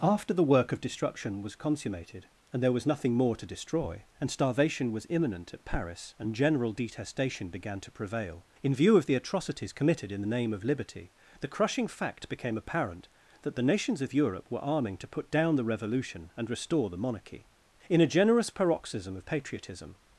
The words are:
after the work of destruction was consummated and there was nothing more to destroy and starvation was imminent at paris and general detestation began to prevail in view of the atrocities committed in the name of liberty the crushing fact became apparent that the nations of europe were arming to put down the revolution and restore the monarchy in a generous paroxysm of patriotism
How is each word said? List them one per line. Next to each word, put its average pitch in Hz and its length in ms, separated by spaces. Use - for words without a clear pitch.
after 208 300
the 180 100
work 131 280
of 117 100
destruction 101 600
was 104 120
consummated 98 720
and 123 120
there 127 80
was 123 160
nothing 143 260
more 120 220
to - 100
destroy 98 600
and 147 120
starvation 135 600
was 107 200
imminent 120 420
at - 100
paris - 540
and 110 160
general 120 400
detestation 113 760
began 98 320
to - 100
prevail 98 560
in 139 100
view 180 240
of 156 80
the 143 80
atrocities 139 580
committed 143 400
in 101 120
the 104 120
name 117 200
of 98 100
liberty 113 480
the 151 80
crushing 226 380
fact - 420
became 113 280
apparent 104 520
that - 160
the 127 120
nations 202 320
of 131 120
europe 127 360
were 120 140
arming 131 340
to - 100
put - 220
down 160 260
the 123 100
revolution 110 720
and 117 120
restore 120 400
the 87 80
monarchy 110 500
in 170 100
a 165 80
generous 214 420
paroxysm 98 680
of - 80
patriotism 101 720